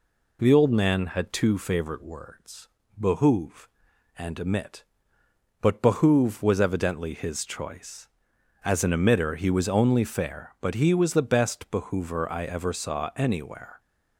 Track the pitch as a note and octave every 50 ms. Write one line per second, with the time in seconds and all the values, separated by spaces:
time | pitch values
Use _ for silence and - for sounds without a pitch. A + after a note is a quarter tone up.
0 | _ _ _ _ _ _ _ _ A2+ B2 C#3 D3 D3 C#3 A#2+ G#2+ G2 F#2+ F#2+ F#2+
1 | F#2 E2+ - F#2+ F2 - - - - A2 G#2 F#2 - - F#2+ E2+ D#2+ D#2 D#2 -
2 | - D#2 E2 D2 - - - _ _ - - - - _ _ _ _ _ _ G2+
3 | G#2+ G2 F2 - C#3+ D3 B2 F#2+ D#2+ - - - - _ _ _ _ _ _ _
4 | _ _ _ - F2 E2+ D#2+ - F2 F#2 G2+ G2+ - - - - _ _ _ _
5 | _ _ _ _ _ _ _ _ _ _ _ _ - G#2+ G2 - - A#2 G#2 -
6 | - D#3 D3+ C#3+ B2+ A2+ G#2 - - G#2 G2+ F#2+ G2+ F2+ F#2 F2 F#2+ F2+ F2+ D2+
7 | E2 D#2+ D#2 - - E2+ D2+ - - - - - D#2+ D2 D2 - - - - -
8 | - _ _ _ _ _ _ _ _ _ _ _ - G2 G2 - - F2+ E2+ E2
9 | F2+ G#2+ A#2+ F#2+ D#2+ D#2 D#2+ D#2 F2+ F#2+ F2+ F#2 F2 - F#2+ G#2 A#2+ B2 B2+ A#2+
10 | A2 - - - F2 C#2+ C#2+ C#2+ - - _ _ - F#2 E2+ A2 C#3+ E3+ F3+ F3+
11 | F3+ D#3+ - D#3+ C#3 - B2 A#2+ A#2+ - - _ - _ - F#2+ - - - F#2+
12 | F2 D#2 E2+ E2 E2 E2 E2 E2+ E2+ - - F2 E2+ F2+ F2 - - - D#2 D2
13 | D2+ - _ - C3+ C3 G#2 D#2+ C2+ - - - - - - - _ _ _ _
14 | _ _ _